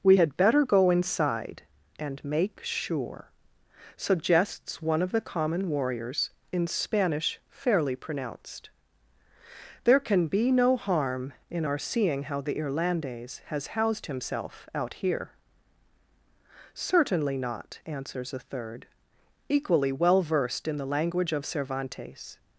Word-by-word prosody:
"We 190 0 +10
had 165 -7 +4
better 230 +10 +6
go 190 -6 +6
inside, 180 +1 0 0.4
and 140 -2 -6
make 155 +8 -1
sure?" - - -4 0.6
suggests 175 -1 +1
one 160 +1 +1
of 180 - -1
the 225 - +2
common 170 0 -2
warriors, 130 -2 -1 0.2
in 170 -1 0
Spanish 165 -5 0
fairly 170 - +1
pronounced. 135 -4 -8 1.2
"There 260 +4 +8
can 190 -10 +2
be 225 - +2
no 255 0 +5
harm 135 - -1 0.2
in 170 -3 -2
our 145 -1 -1
seeing 165 - 0
how 140 0 -4
the 145 +1 -3
Irlandes 145 -5 -2
has 150 0 -4
housed 225 -1 -1
himself 130 -5 -6
out - - -3
here?" - - -2 1.4
"Certainly 175 - +2
not!" 125 -4 -6
answers 135 -4 -7
a 130 - -4
third, 120 -2 -9 0.6
equally 170 - +2
well 175 +7 +5
versed 155 -5 -1
in 155 -2 -1
the 140 -1 -4
language 170 +5 0
of 145 -2 -2
Cervantes. 135 -4 -6
155 Hz, 125 wpm, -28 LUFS, 135-185 Hz, 1.4 s, We